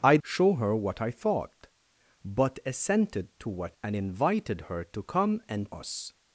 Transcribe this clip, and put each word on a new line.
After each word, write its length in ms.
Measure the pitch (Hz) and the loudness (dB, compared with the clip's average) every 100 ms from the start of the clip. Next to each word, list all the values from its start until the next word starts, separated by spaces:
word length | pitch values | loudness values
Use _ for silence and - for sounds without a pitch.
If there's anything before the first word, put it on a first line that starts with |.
I 140 | 131 151 | 8 6
show 320 | - - 185 | 4 2 2
her 220 | 160 104 110 | 4 2 2
what 260 | 98 - | 0 -2
I 80 | 113 | -4
thought, 580 | - 214 170 - _ - _ _ _ _ _ | -2 -2 0 -4 _ -20 _ _ _ _ _
but 360 | 101 101 131 - 131 | -6 0 0 0 -8
assented 640 | 127 - 208 208 101 87 _ | -4 2 2 2 -2 -6 _
to 100 | 113 | -8
what 280 | 90 87 _ | -6 -8 _
and 120 | 104 | -4
invited 680 | 104 98 92 151 214 - 90 | -2 -2 0 0 0 -2 -6
her 220 | - 87 | -4 -8
to 200 | 85 107 | -6 -10
come 380 | - 180 208 214 - | -4 0 0 -2 -4
and 220 | 107 98 | -6 -6
us. 400 | 160 - - - _ _ | -8 -10 -10 -10 _ _